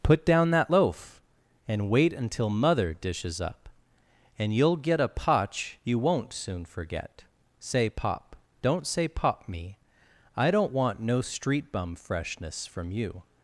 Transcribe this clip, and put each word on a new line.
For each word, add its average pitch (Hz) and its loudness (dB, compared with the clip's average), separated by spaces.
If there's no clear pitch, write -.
"Put 160 6
down 165 6
that 165 2
loaf 165 0
and 104 -2
wait 151 4
until 117 -4
mother 107 2
dishes 87 -6
up - -8
and 107 0
you'll 156 4
get 156 0
a 120 2
potch - -2
you 120 0
won't 147 0
soon 87 -8
forget." - -10
"Say, 117 0
pop" - -4
"Don't 151 0
'say 170 -2
pop' - -2
me! 90 -10
I 139 2
don't 202 2
want 127 0
no 117 0
street 139 -2
bum 87 -4
freshness - -6
from 87 -8
you!" 98 -6